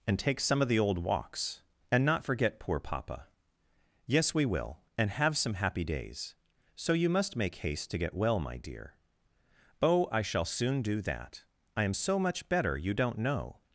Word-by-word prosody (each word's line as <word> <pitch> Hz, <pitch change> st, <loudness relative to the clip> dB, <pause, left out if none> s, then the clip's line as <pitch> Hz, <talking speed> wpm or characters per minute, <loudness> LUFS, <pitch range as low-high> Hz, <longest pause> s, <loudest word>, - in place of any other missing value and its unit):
And 100 Hz, -3 st, +3 dB
take 130 Hz, +6 st, 0 dB
some 140 Hz, +1 st, +3 dB
of 140 Hz, -, +4 dB
the 115 Hz, -2 st, +4 dB
old 100 Hz, -3 st, +3 dB
walks? 85 Hz, -, -2 dB, 0.3 s
And 125 Hz, +2 st, +5 dB
not 160 Hz, +2 st, +3 dB
forget 135 Hz, -4 st, 0 dB
poor -, -, -2 dB
papa?' -, -, -8 dB, 0.8 s
'Yes, 155 Hz, +6 st, +4 dB
we 150 Hz, -3 st, +3 dB
will, 75 Hz, -, -3 dB, 0.2 s
and 110 Hz, -2 st, +3 dB
have 150 Hz, +7 st, +2 dB
some 120 Hz, -7 st, +2 dB
happy 95 Hz, -2 st, -1 dB
days. 75 Hz, -6 st, -6 dB, 0.4 s
So 165 Hz, -, +1 dB
you 170 Hz, +1 st, +3 dB
must 195 Hz, -3 st, +1 dB
make 95 Hz, -6 st, -1 dB
haste 75 Hz, -4 st, -4 dB
to -, -, -2 dB
get -, -, -3 dB
well, 110 Hz, +3 st, +2 dB
my 60 Hz, -5 st, -6 dB
dear.' -, -, -13 dB, 0.9 s
'Oh, 175 Hz, +3 st, +5 dB
I 110 Hz, 0 st, +2 dB
shall 85 Hz, -4 st, -1 dB
soon 130 Hz, +6 st, 0 dB
do 105 Hz, -1 st, -1 dB
that! 65 Hz, -8 st, -7 dB, 0.3 s
I 110 Hz, -, +2 dB
am 100 Hz, -1 st, 0 dB
so 190 Hz, -, +1 dB
much 180 Hz, -2 st, -1 dB
better, 90 Hz, -, +1 dB
you 95 Hz, +7 st, -2 dB
don't 120 Hz, 0 st, 0 dB
know! 135 Hz, +6 st, -2 dB
115 Hz, 190 wpm, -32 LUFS, 95-150 Hz, 0.9 s, And